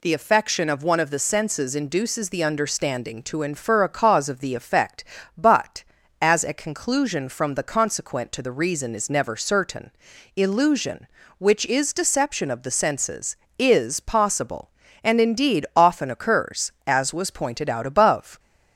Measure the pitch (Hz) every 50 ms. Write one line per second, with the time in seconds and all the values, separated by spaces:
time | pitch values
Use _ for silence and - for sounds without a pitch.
0 | - 180 156 143 - - 214 214 214 - - - 170 151 147 135 147 175 170 165
1 | 160 147 143 139 - - 214 208 220 208 - - 139 131 135 147 147 139 151 185
2 | 233 226 - 233 214 180 - 175 160 151 156 147 147 143 - - - 143 131 123
3 | 117 113 113 110 127 - - 156 151 143 147 - - - 220 214 190 165 - -
4 | 226 220 202 156 139 143 131 123 139 135 123 120 - - - 165 110 - _ -
5 | - - - - - - _ - 160 226 208 131 - - _ - _ _ _ _
6 | _ _ _ _ 156 160 170 170 170 - 151 - - 160 147 - - 240 254 285
7 | 285 226 175 147 135 127 - - 160 143 135 143 - - - 220 226 214 - -
8 | - - - 131 117 - - - 127 127 123 135 165 185 175 147 135 117 113 104
9 | 101 - 139 147 135 120 110 - - - 202 202 180 - - - - - _ _
10 | _ - - - - _ _ 196 190 196 196 226 285 311 294 233 - 131 87 -
11 | - _ _ _ - _ _ _ 180 202 208 - - - 226 277 294 - - 359
12 | 349 - - 277 277 294 - - 185 139 123 123 127 127 - - - 160 143 131
13 | - - 73 58 - - - _ _ _ _ - 254 262 220 156 113 113 143 -
14 | _ - - 220 208 202 - - 123 - 87 - - _ _ _ _ - - _
15 | - 220 226 233 226 233 226 214 277 294 220 156 139 - _ 170 170 175 165 -
16 | 143 131 117 _ - 226 220 156 - - - - - - _ _ _ - 135 131
17 | 135 - - 165 190 - _ - 160 127 120 - 156 143 117 117 - 135 143 208
18 | 214 208 139 104 _ - - _ _ _ _ _ _ _ _